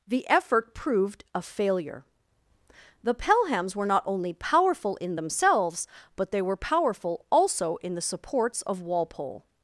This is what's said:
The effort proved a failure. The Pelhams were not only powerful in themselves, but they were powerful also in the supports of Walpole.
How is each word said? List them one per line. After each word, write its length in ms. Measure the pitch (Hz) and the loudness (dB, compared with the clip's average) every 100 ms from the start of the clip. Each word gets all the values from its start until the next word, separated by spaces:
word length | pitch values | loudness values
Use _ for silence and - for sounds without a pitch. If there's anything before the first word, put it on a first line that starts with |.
| - | -2
The 200 | 254 - | -4 2
effort 440 | - - 226 226 | 2 4 0 0
proved 500 | - 311 214 196 - - | -10 0 0 0 -4 -8
a 80 | 180 | -8
failure. 640 | - - 202 185 147 120 _ _ _ _ _ _ _ - - _ | -8 -2 0 0 -4 -14 _ _ _ _ _ _ _ -20 -20 _
The 120 | 226 | -4
Pelhams 600 | 240 - 440 381 208 185 | -2 2 4 4 0 -2
were 100 | 202 | -4
not 180 | 202 196 | 2 2
only 280 | - 196 180 | 2 -4 -4
powerful 640 | 170 - 320 370 349 208 - | -6 2 4 4 2 -4 -6
in 200 | 180 160 | -6 -4
themselves, 720 | 160 - 381 277 170 170 - - - - | -4 2 4 4 0 -4 -12 -16 -18 -6
but 160 | 190 | -2
they 100 | 202 | -2
were 140 | 185 190 | -2 -4
powerful 680 | - 320 302 196 175 170 _ | 0 2 2 -2 -6 -6 _
also 460 | 320 381 - 170 170 | 4 4 0 -4 -4
in 120 | 180 | -6
the 80 | 170 | -6
supports 600 | - 180 - 269 233 - | -6 -8 -4 -2 0 -2
of 200 | - 190 | -6 -6
Walpole. 640 | 175 175 165 - 139 107 _ _ | -2 -2 -2 -6 -10 -10 _ _